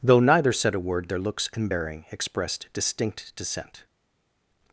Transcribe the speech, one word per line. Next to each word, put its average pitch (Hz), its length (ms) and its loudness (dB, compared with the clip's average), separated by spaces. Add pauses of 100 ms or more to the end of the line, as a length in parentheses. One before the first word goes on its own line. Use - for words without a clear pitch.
Though 123 160 8
neither 139 320 6
said 107 220 0
a 98 60 -2
word 87 300 -4
their 92 100 -2
looks 101 340 -4
and 110 160 -2
bearing 82 460 -4
expressed - 600 -6
distinct - 640 -6
dissent. - 480 -10 (920)